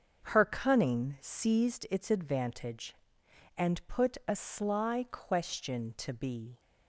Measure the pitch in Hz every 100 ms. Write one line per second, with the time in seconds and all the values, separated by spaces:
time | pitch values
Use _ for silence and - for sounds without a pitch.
0 | _ _ - 220 202 - 262 262 143 120
1 | 131 143 - - 220 220 240 - - 190
2 | - 214 147 135 123 - 120 113 - -
3 | _ _ _ - - - 175 175 - -
4 | 247 - - 208 - - 208 208 226 240
5 | 247 - - 180 170 - - 123 113 -
6 | - 120 135 120 113 123 _ _